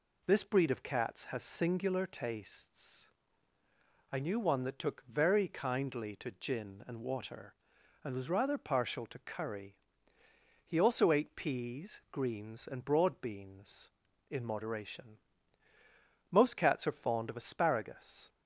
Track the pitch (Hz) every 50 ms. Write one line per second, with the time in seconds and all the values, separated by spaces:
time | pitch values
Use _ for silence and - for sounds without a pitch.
0 | _ _ _ _ _ - 190 208 - _ - 196 170 139 127 - - - 143 123
1 | 113 113 - - - - - 123 - - - - 170 170 180 180 190 190 185 185
2 | 190 - - - - 120 117 107 101 - - - - _ _ - - - - -
3 | - _ _ _ _ _ _ _ _ _ _ _ _ _ _ _ _ _ _ _
4 | _ _ - 135 139 160 202 240 220 175 143 127 127 127 131 _ - 147 - -
5 | _ 123 113 147 151 175 202 214 196 - - - - 131 123 131 139 135 120 120
6 | 110 107 101 _ - 123 101 _ - - 131 113 107 101 98 98 - - 120 113
7 | 113 127 131 127 - - 127 120 104 104 _ _ _ _ _ _ _ _ _ _
8 | _ 143 127 127 127 143 175 202 262 277 285 - _ - 147 127 120 - - -
9 | 117 - - - _ - - - 165 127 104 101 98 98 _ _ _ _ _ _
10 | _ _ _ _ _ _ _ _ _ _ _ _ _ _ - 160 185 233 - -
11 | 226 170 151 147 - - _ - - 156 131 123 120 120 120 135 170 - - -
12 | _ _ - 139 131 123 113 104 104 110 110 110 - - 135 127 - - 143 156
13 | 175 185 - _ - 117 104 98 98 98 98 95 104 - - - - - _ _
14 | _ _ _ _ _ _ 156 131 120 113 110 104 110 110 113 107 104 - - -
15 | - 113 107 _ _ _ _ _ _ _ _ _ _ _ _ _ _ - _ _
16 | _ _ _ _ _ _ - 190 254 247 - - 180 143 - - - 160 - -
17 | - 123 117 113 113 113 113 117 - - - - 175 160 135 113 101 - - -
18 | - - - - - - _ _ _